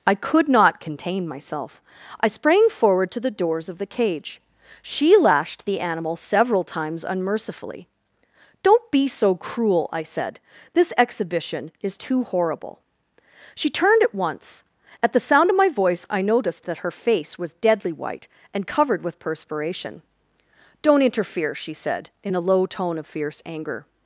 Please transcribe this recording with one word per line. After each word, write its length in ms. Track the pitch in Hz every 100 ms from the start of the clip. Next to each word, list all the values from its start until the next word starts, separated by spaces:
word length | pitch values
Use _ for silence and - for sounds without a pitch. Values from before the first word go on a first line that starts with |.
| -
I 80 |
could 320 | 202 - 320 311
not 320 | 240 180 -
contain 480 | - 147 175 190 170
myself. 540 | 139 - 151 117 - _ - - -
I 80 | 220
sprang 420 | - 302 370 453
forward 420 | - 220 185 185
to 80 | 240
the 120 | 247
doors 380 | 214 170 160 165
of 80 | 170
the 80 |
cage. 560 | 196 - 226 156 - - _ _ _ -
"SHE 360 | - - 302 403
LASHED 480 | 247 147 170 -
THE 140 | - 196
ANIMAL 360 | 175 165 165
SEVERAL 480 | 165 - 208 247 202
TIMES 400 | 170 170 156 165
UNMERCIFULLY." 840 | - 190 185 214 - - - - - _ _ _ _ _ _ _
"Don't 260 | 381 466 -
be 180 | 277 277
so 280 | - 202
cruel," 540 | 180 - - 220 175 143
I 100 | 165
said; 380 | 156 - 110 - _ - -
"this 180 | 330 339 -
exhibition 760 | 240 - 180 170 - 151 143 _
is 120 | 196 -
too 260 | - 254
horrible." 580 | 233 180 170 147 - - _ _ _ _ _ _ -
She 160 | - 302
turned 320 | - 370 453
at 140 | 427
once 480 | 196 170 135 - - _ _ _ -
at 100 | 240
the 60 | 247
sound 320 | - 285 349
of 40 |
my 140 | 381 381
voice. 380 | 240 185 175 -
I 140 | 190
noticed 400 | 196 233 196 -
that 160 | - 160
her 120 | 175
face 460 | - - 208 147 -
was 160 | 170
deadly 380 | _ 220 214 185
white 360 | 143 131 87 - _ _
and 100 | 202
covered 380 | 190 - 294 185
with 160 | 170 -
perspiration. 840 | - 160 - 151 156 185 135 165 _ _ _ _ _ _ _ _
"Don't 220 | 311 285
interfere," 500 | 262 - 185 180 151
she 220 | 135 -
said, 340 | 151 151 92 165 _
in 100 | 202
a 140 | 180 175
low 180 | 190
tone 320 | 185 - 180 160
of 80 |
fierce 380 | 151 156 151 -
anger. 400 | - 160 156 117 151 _